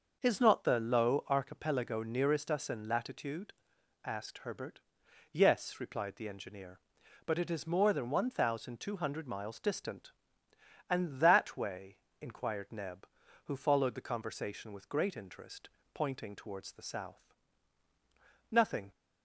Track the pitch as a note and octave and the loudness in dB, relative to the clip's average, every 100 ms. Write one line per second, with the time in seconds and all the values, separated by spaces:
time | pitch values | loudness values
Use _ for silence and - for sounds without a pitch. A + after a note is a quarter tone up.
0 | _ _ B3 G3+ A#3+ G3 - A#2+ A2+ A#2+ | _ _ 0 6 6 8 4 2 4 4
1 | A#2 C#3+ - C#3 B2+ - D#3 C3+ A2 A2 | 6 4 2 0 0 -6 0 0 0 -2
2 | A2+ A#2+ C#3 D3 - D3 - A2+ A2 A#2 | -2 0 2 2 0 -4 -4 -6 -2 -2
3 | A#2+ C3 C#3+ D#3 G3+ _ _ _ _ _ | -2 -8 -8 -8 -10 _ _ _ _ _
4 | - A2 - - B2 G#2 C3+ - _ _ | -6 -6 -8 -10 -10 -8 -10 -12 _ _
5 | _ - _ D3+ F#3 A#2 - - B2 A#2+ | _ -20 _ 4 6 6 -2 -8 -6 -4
6 | G2+ - G#2+ G2 A2+ G2+ F2+ F#2 _ _ | -6 -6 -8 -8 -12 -12 -12 -14 _ _
7 | - - - D#3+ E3+ D#3+ D#3+ F3 G#3 E3 | -20 -14 -4 -2 -2 -4 -2 4 4 4
8 | A#2+ D3 B3 - B2 A2+ - A#2+ - G3 | 0 0 0 2 2 0 -6 -8 -6 -2
9 | D3+ D3 C#3+ G2 G#2 - G#3 - - G2 | -2 -4 -6 -4 -6 -2 -4 -2 -8 -10
10 | - _ _ _ _ _ - - _ F3+ | -14 _ _ _ _ _ -20 -20 _ 0
11 | F3 C3 D#3+ G3 - - A2 F#2+ G2 - | 0 4 6 6 4 -4 -4 -4 -12 -20
12 | _ _ - - A#2+ G#2 G2 G#2+ G2 F#2 | _ _ -14 -6 -4 -4 -6 -8 -8 -10
13 | - _ _ - - C#3 - C#3+ C3 A#2+ | -18 _ _ -18 -8 -4 2 4 2 -2
14 | - A#2+ A2 - G#2+ G2+ A2 G2+ - D3 | -6 -4 -4 -6 -6 -6 -12 -14 -4 -2
15 | G3 B2+ F#2+ - G2 - - _ _ - | -2 -4 -12 -14 -16 -16 -20 _ _ -4
16 | D3 C3 G#2 G2+ A2 G2 - - - A2+ | -4 -2 -10 -10 -8 -8 -10 -14 -10 -8
17 | F#2+ - _ _ _ _ _ _ _ _ | -8 -14 _ _ _ _ _ _ _ _
18 | _ _ _ _ _ A3 - A#2 G2 _ | _ _ _ _ _ 2 4 -2 -8 _
19 | _ _ | _ _